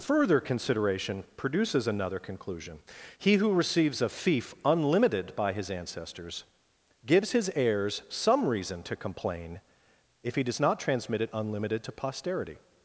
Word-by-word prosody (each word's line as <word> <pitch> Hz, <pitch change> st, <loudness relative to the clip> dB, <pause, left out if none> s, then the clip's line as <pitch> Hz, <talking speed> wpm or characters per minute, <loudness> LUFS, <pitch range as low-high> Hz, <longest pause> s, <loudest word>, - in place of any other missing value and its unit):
'Further 290 Hz, 0 st, +4 dB
consideration 105 Hz, -5 st, -1 dB
produces 145 Hz, -, 0 dB
another 95 Hz, -4 st, -2 dB
conclusion: 85 Hz, -5 st, -11 dB, 0.4 s
"He 200 Hz, +1 st, +6 dB
who 205 Hz, 0 st, +3 dB
receives 165 Hz, -6 st, +3 dB
a -, -, +2 dB
fief 165 Hz, -11 st, 0 dB
unlimited 150 Hz, -, +3 dB
by 100 Hz, -2 st, 0 dB
his 100 Hz, -1 st, -6 dB
ancestors, 85 Hz, -1 st, -8 dB, 0.6 s
gives 190 Hz, +8 st, +5 dB
his 235 Hz, -6 st, +2 dB
heirs 105 Hz, -6 st, +1 dB
some 245 Hz, +6 st, +3 dB
reason 95 Hz, -6 st, -2 dB
to -, -, -6 dB
complain, 85 Hz, +1 st, -7 dB, 0.6 s
if 120 Hz, +3 st, -5 dB
he 135 Hz, -, +2 dB
does 120 Hz, +1 st, -3 dB
not 145 Hz, -, +3 dB
transmit 115 Hz, -5 st, -1 dB
it 115 Hz, -, -1 dB
unlimited 110 Hz, 0 st, -3 dB
to -, -, -9 dB
posterity. 135 Hz, +7 st, -5 dB
115 Hz, 140 wpm, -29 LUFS, -, 0.6 s, He